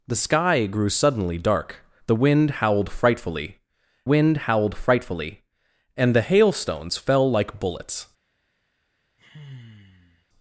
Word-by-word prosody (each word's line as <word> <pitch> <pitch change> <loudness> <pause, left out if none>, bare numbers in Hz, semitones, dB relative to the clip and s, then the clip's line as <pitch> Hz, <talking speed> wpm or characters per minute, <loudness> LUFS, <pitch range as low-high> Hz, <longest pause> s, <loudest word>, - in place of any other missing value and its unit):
The 120 - -4
sky 155 +2 +2
grew 105 +1 -2
suddenly 100 -9 0
dark, 85 - -2 0.3
the 115 - +3
wind 145 +4 +3
howled 105 -6 -1
frightfully 120 -9 -2 0.4
wind 150 +3 +3
howled 105 -6 -1
frightfully, 120 -8 -2 0.5
and 125 -1 +2
the 120 - +4
hailstones 170 - +1
fell 135 0 +2
like 105 -4 -2
bullets. - - -7
120 Hz, 105 wpm, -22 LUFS, 105-145 Hz, 0.5 s, the